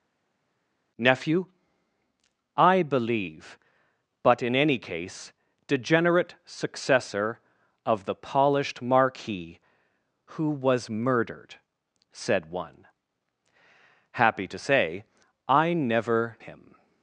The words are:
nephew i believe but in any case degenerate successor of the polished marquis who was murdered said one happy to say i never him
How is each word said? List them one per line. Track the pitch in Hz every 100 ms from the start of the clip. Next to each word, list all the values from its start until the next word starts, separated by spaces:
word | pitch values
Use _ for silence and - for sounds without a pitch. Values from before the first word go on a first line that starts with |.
| _ _ _ _ _ _ _ _ _ -
nephew | 120 131 - 170 180 _ _ _ _ _ _ _ _ _ _ -
i | 170 190
believe | 156 135 117 117 90 78 - - _ _ _ _ _ _
but | 123 120
in | 123
any | 127 151 127
case | - 85 90 - - _ _ _ -
degenerate | 139 113 160 175 175 175 - -
successor | - 156 - - 127 - 101 107 117 _ _ _ _
of | - 110
the | 95
polished | 98 - 139 143 139 139 -
marquis | 123 131 131 - - 95 82 87 _ _ _ _ _ _ _ -
who | 156
was | 143 131 127 -
murdered | 107 123 123 110 76 - - _ _ _ _ _
said | - - 98 80
one | 90 78 65 _ _ _ _ _ _ _ _ _ _ _ _ _
happy | - 113 107 92
to | 92
say | - 135 87 92 - _ _ _ -
i | 139 165
never | 175 127 113 113 113 117 113
him | - 76 _ _ _ _